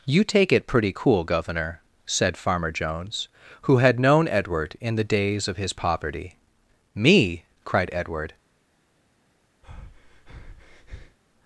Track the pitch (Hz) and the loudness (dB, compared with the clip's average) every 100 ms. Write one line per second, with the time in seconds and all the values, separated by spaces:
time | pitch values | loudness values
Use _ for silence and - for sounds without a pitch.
0 | - 156 214 208 190 113 - 123 104 - | 2 0 4 2 4 2 2 0 0 0
1 | 147 101 82 85 82 82 80 82 _ _ | 2 2 2 -2 -2 -4 -6 -8 _ _
2 | - - 98 - - 90 82 78 80 80 | -8 0 0 0 -2 -2 -2 -4 -6 -6
3 | 95 - - _ - - - 127 127 120 | -8 -10 -12 _ -20 -8 2 4 4 4
4 | 131 151 165 101 87 82 78 - 117 113 | 4 4 2 -2 -2 -4 -4 -8 -4 -4
5 | 107 104 101 104 101 92 95 - 87 82 | 0 0 0 -2 -6 -6 -8 -4 -4 -2
6 | 78 78 82 _ _ _ _ _ _ 101 | -6 -10 -14 _ _ _ _ _ _ 2
7 | 123 196 98 87 _ _ - 101 90 87 | 4 6 4 -4 _ _ -2 -2 -2 -6
8 | 85 80 76 - _ _ _ _ _ _ | -6 -6 -8 -12 _ _ _ _ _ _
9 | _ _ _ _ _ _ - - - - | _ _ _ _ _ _ -20 -18 -20 -20
10 | _ - - - - - - - - - | _ -20 -20 -20 -18 -20 -20 -20 -18 -18
11 | - _ _ _ | -18 _ _ _